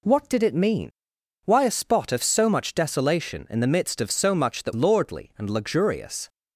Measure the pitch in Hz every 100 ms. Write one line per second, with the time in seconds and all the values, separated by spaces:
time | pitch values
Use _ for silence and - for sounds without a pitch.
0 | 202 285 - 247 220 127 208 202 80 _
1 | _ _ _ _ - 233 262 - - 226
2 | - 123 - - 220 165 - - 156 -
3 | 135 170 - 76 - 113 123 175 - -
4 | 110 - 196 185 123 - - 110 170 214
5 | 147 76 - - 104 110 104 151 202 71
6 | 52 - - _ _